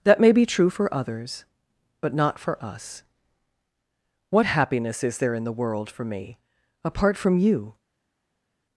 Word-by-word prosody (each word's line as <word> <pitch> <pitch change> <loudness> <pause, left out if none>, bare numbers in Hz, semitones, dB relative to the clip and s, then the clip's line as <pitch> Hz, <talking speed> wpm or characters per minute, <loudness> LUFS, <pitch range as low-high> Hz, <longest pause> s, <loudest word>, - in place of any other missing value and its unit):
"That 205 0 +7
may 225 0 +9
be 235 +1 +6
true 185 -6 +3
for 200 +2 -2
others, 120 -2 -7 0.5
but - - -4
not 150 0 0
for - - -6
us. - - -12 1.3
What 220 +4 +4
happiness 130 - 0
is 120 -2 -2
there 125 -3 -1
in 115 - -5
the 115 0 -5
world 110 -3 -5
for 125 - -10
me, 105 +1 -10 0.5
apart 200 +4 0
from 190 -3 +2
you?" 180 - +1
135 Hz, 150 wpm, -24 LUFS, -, 1.3 s, may